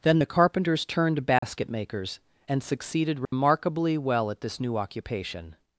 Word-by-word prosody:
Then 160 Hz, 0 st, +6 dB
the 145 Hz, -, +5 dB
carpenters 170 Hz, -1 st, +3 dB
turned 160 Hz, -4 st, +1 dB
basket 125 Hz, -2 st, +1 dB
makers, 105 Hz, -4 st, -6 dB, 0.3 s
and 135 Hz, -1 st, 0 dB
succeeded 160 Hz, +4 st, -2 dB
remarkably 155 Hz, +5 st, +2 dB
well 120 Hz, -7 st, 0 dB
at 105 Hz, -, -8 dB
this 115 Hz, -4 st, -6 dB
new 125 Hz, -3 st, -3 dB
occupation. 95 Hz, -6 st, -6 dB
135 Hz, 145 wpm, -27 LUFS, 115-160 Hz, 0.3 s, Then